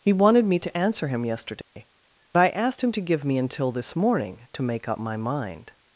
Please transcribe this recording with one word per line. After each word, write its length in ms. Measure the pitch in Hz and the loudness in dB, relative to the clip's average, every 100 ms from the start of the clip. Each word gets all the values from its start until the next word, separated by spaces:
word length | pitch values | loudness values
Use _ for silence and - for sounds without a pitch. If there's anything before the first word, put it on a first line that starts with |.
He 100 | 202 | 2
wanted 320 | 190 202 240 | 4 6 6
me 120 | 214 175 | 4 0
to 180 | 180 | 0
answer 340 | 175 196 220 147 | 0 0 0 -2
him 140 | 120 | -2
yesterday, 600 | 120 113 - 107 - - - _ _ _ _ 175 | -2 -4 -6 -14 -14 -18 -20 _ _ _ _ 2
I 120 | 180 | 4
asked 320 | - 240 - | 2 -2 0
him 100 | 247 | -2
to 100 | 220 | -2
give 240 | 175 160 | -2 0
me 140 | 139 131 | 2 0
until 320 | 131 - 131 | 0 -2 -2
this 240 | 120 - | -2 -6
morning 540 | 165 214 208 98 92 120 | -2 0 0 -4 -10 -14
to 100 | - | -4
make 260 | 127 117 - | -2 -2 -4
up 100 | 107 | -4
my 180 | 113 110 | -4 -4
mind." 560 | 113 143 104 80 - _ _ | -4 -4 -6 -10 -18 _ _